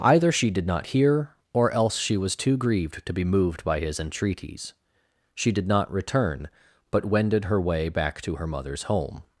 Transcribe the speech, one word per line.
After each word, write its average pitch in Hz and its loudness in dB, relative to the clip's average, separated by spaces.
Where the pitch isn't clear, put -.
Either 165 6
she 123 2
did 92 0
not 87 -2
hear, 147 2
or 120 4
else 110 0
she - 0
was 95 -2
too 131 0
grieved 110 -2
to 92 -6
be 92 -2
moved 90 2
by 78 0
his 78 -4
entreaties. - -6
She - 0
did 98 -2
not 101 2
return, 92 -2
but - 0
wended 104 2
her 98 0
way 82 0
back 80 -2
to 82 -6
her 80 -6
mother's 69 -8
home. - -4